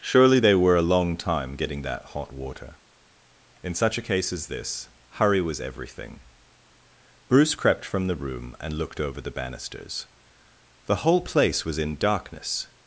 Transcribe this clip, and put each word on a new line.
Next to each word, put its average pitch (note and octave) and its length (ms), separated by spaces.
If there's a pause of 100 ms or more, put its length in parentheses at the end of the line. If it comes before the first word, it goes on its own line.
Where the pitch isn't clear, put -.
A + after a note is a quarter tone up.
Surely C3 360
they G#2+ 180
were F2+ 220
a E2+ 40
long F2 360
time C#2 380
getting D2+ 260
that C2+ 240
hot C#2+ 260
water. C2+ 460 (840)
In F2+ 120
such A2+ 240
a - 40
case F#2+ 320
as E2 140
this - 420 (260)
hurry G2+ 280
was D#2 180
everything. B1+ 600 (1080)
Bruce D3 280
crept - 280
from F#2 220
the F#2 80
room B1+ 460
and D2+ 140
looked D#2 260
over C#2+ 200
the C2+ 120
banisters. - 720 (800)
The G#2+ 160
whole E3+ 180
place C#3 440
was D#2 160
in D2+ 160
darkness! - 720 (180)